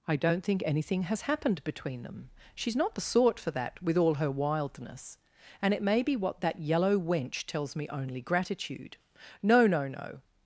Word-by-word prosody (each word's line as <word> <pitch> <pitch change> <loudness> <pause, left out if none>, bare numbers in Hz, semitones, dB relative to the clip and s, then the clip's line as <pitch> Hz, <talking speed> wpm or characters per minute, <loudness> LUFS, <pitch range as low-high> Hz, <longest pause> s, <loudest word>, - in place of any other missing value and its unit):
"I 160 - +2
don't 170 +5 +1
think 200 -2 0
anything 155 +5 0
has 215 +4 -2
happened 280 - -1
between 140 -4 -7
them. 125 - -14 0.2
She's 235 -1 -3
not 335 - 0
the - - -5
sort 235 -1 +4
for 165 - -4
that, 125 -4 -5
with 165 0 +1
all 165 -3 +5
her 150 -1 -1
wildness; 145 +1 -4 0.4
and 200 +1 +3
it - - -6
may 210 +4 +3
be 280 +2 0
what 190 -4 -3
that 165 -2 -1
yellow 170 +6 +3
wench 170 -7 -2
tells 145 -4 -5
me 150 -1 -5
only 130 -3 -6
gratitude. 180 +7 -3 0.5
No, 235 +3 +8
no, 160 -8 +1
no! 135 - -11
170 Hz, 190 wpm, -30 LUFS, 150-200 Hz, 0.5 s, No